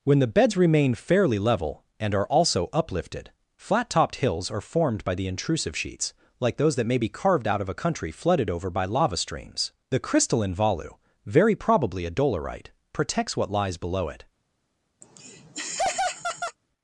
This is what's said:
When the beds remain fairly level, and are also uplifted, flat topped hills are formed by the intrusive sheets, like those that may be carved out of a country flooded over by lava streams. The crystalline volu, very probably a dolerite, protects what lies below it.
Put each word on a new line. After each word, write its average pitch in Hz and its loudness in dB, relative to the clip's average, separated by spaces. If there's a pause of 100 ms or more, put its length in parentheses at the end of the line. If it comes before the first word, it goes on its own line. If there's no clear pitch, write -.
When 143 6
the 135 4
beds 202 4
remain 151 4
fairly 165 2
level, 95 0 (160)
and 104 0
are 98 2
also 143 2
uplifted, - -4 (260)
flat 226 -4
topped - 2
hills 92 -2
are 110 -6
formed 143 0
by 95 0
the 95 -4
intrusive 92 -4
sheets, - -8 (260)
like 120 0
those 151 2
that 120 0
may 123 0
be 113 0
carved 165 0
out 104 0
of 95 -4
a 92 -6
country 147 -4
flooded 156 0
over 90 -4
by 92 -2
lava 120 0
streams. - -8 (160)
The 131 0
crystalline 113 0
volu, 101 -2 (340)
very 180 4
probably 107 0
a 85 -4
dolerite, 87 -4 (220)
protects - -4
what 95 -2
lies 98 -2
below 87 -4
it. - -14 (2500)